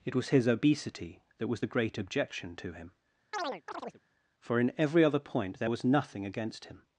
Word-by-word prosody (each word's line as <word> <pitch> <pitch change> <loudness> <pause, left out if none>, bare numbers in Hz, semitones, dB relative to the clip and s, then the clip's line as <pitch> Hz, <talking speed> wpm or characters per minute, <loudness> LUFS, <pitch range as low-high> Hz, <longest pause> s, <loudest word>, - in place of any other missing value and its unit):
It 125 - -6
was 125 - 0
his 135 -4 +5
obesity 120 - +1 0.2
that 110 - -4
was 120 -3 -3
the 125 - -2
great 115 -1 -1
objection 90 -3 -4
to 90 -4 -10
him, 85 +2 -16 1.5
for 120 0 0
in 120 +1 +2
every 160 +1 +6
other 150 -1 +4
point 125 -9 -5
there 115 -1 -1
was 120 +2 -3
nothing 125 -7 +2
against 110 +3 -7
him. - - -19
120 Hz, 180 wpm, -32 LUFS, 100-135 Hz, 1.5 s, every